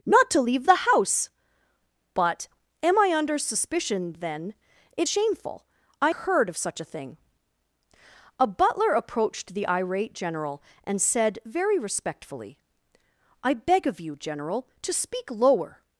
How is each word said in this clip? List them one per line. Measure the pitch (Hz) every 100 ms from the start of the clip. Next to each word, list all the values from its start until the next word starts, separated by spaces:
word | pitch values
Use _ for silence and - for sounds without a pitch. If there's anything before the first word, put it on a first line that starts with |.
Not | - 427 508
to | 311
leave | 240 254
the | 294 359 440
house!... | 415 196 - - _ _ _ _ _ _ _ _
But, | - 170 - - _ _ _
am | 330 403
I | 392
under | 320 311 294
suspicion | - 214 - 339 - 196 175 165
then?... | 170 151 175 - _ _ _ -
It | 330
shameful!... | 403 440 359 - - _ _ _ _
I | 294
heard | 339 - 349 196
of | 165
such | 180 -
a | 160
thing!" | 160 135 160 _ _ _ _ _ _ _ _ - - - -
A | 254
butler | 185 427 - 440
approached | 233 - 240 220 - -
the | 185 196
irate | 180 185 190 220
General | - 180 160 151 143 _ _
and | - 202
said, | - 233 220 190 220
very | 285 403 392
respectfully: | 208 - 175 - - 135 104 143 _ _ _ _ _ _ _ _
"I | 247
beg | 247 - 370 311
of | 175
you, | 160 147
General, | 160 147 147 220 - _
to | -
speak | - - 494 494
lower! | 214 262 233 151 - _